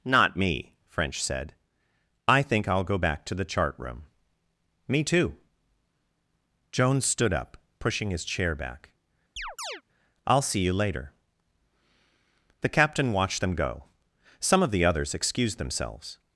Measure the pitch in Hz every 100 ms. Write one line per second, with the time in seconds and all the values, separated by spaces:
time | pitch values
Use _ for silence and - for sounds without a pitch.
0 | 131 127 92 87 95 69 - _ _ -
1 | 71 - - 65 73 _ _ _ _ _
2 | _ _ - 135 139 107 101 95 90 98
3 | 82 76 - 90 98 - 78 - 62 60
4 | 73 _ _ _ _ _ _ _ - 139
5 | 147 180 113 - _ _ _ _ _ _
6 | _ _ _ _ _ _ _ - 127 135
7 | - - 117 80 - - _ _ 120 -
8 | 104 85 - - 90 71 64 62 - _
9 | _ _ _ - 906 587 719 403 _ _
10 | _ _ - 127 - 104 90 92 104 76
11 | 67 _ _ _ _ _ _ _ _ _
12 | _ _ _ _ _ _ 139 - 151 151
13 | 131 98 95 - 95 85 69 65 - _
14 | _ _ _ _ - 190 170 135 85 127
15 | - - - - 117 - 65 - 58 55
16 | - - _